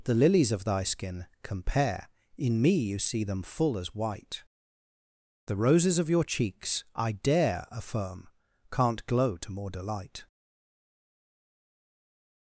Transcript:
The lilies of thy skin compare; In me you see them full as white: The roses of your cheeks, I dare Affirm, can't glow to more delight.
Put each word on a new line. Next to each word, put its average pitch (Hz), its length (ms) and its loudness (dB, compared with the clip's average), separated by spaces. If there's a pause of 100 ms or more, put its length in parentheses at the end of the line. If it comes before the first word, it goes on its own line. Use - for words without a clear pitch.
The 120 100 2
lilies 147 360 6
of 98 140 -2
thy 98 160 0
skin 92 460 -6 (160)
compare; 107 640 -2 (260)
In 120 240 0
me 139 120 6
you 110 260 0
see 110 260 -4
them 95 200 -4
full 143 340 0
as 90 160 -8
white: 107 500 -6 (1000)
The 104 100 -4
roses 165 440 4
of 156 100 -2
your 170 140 2
cheeks, - 600 -4 (120)
I 113 160 0
dare 113 580 0
Affirm, 98 580 -6 (440)
can't 120 340 0
glow 120 320 0
to - 140 -10
more 98 180 -8
delight. 92 560 -8 (2250)